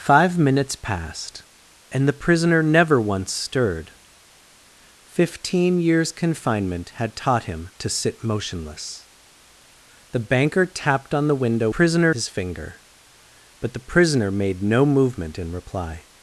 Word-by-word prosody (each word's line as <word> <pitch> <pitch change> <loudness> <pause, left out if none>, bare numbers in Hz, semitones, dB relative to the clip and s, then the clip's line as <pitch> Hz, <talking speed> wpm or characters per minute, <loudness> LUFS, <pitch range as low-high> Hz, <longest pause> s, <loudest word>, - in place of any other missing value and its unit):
Five 165 +5 +6
minutes 140 -4 +2
passed 85 -7 -8 0.5
and 135 +2 0
the 145 0 0
prisoner 170 -1 +4
never 155 -2 +5
once 100 -3 -3
stirred. 100 - -2 1.1
Fifteen 180 +1 0
years' 165 -1 +2
confinement 110 - -3
had 115 -2 -5
taught 125 -4 0
him 80 +1 -10
to - - -6
sit - - -2
motionless. 90 - -7 1.1
The 125 - -2
banker 135 - +2
tapped 140 -5 -2
on 145 0 +1
the 145 -3 +1
window 115 -2 +1
prisoner 170 +2 +4
his 115 -6 -3
finger, 90 -4 -8 0.8
but - - -6
the - - -8
prisoner 145 - +3
made 100 -1 -3
no 115 +7 +4
movement 125 - +1
in 85 -2 -8
reply. 90 -3 -9
130 Hz, 130 wpm, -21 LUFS, 100-160 Hz, 1.1 s, Five